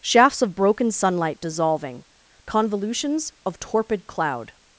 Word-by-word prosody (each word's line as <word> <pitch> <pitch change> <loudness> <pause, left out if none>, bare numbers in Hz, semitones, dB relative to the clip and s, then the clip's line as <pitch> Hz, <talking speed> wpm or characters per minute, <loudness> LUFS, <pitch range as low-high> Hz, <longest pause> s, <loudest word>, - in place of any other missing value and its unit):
Shafts 255 +4 +6
of 210 -9 +1
broken 210 +5 +3
sunlight 180 -7 0
dissolving 155 -5 -3 0.4
Convolutions 225 +8 -1
of 190 -2 -6
torpid 220 -2 -2
cloud. 145 - -4
195 Hz, 115 wpm, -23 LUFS, 160-225 Hz, 0.4 s, Shafts